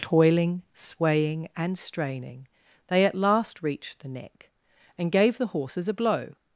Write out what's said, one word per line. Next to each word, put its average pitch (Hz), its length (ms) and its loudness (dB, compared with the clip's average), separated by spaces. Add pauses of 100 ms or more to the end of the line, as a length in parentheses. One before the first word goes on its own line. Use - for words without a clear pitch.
Toiling, 170 600 4 (100)
swaying, 156 800 -2
and 175 220 -4
straining, 131 720 -8 (400)
they 185 180 4
at 196 80 0
last 202 480 2
reached - 380 -6
the 139 100 -12
Neck, - 400 -14 (480)
and 170 140 0
gave 208 260 4
the 233 160 -2
horses 165 340 -4
a 208 60 -2
blow. 190 400 -2 (220)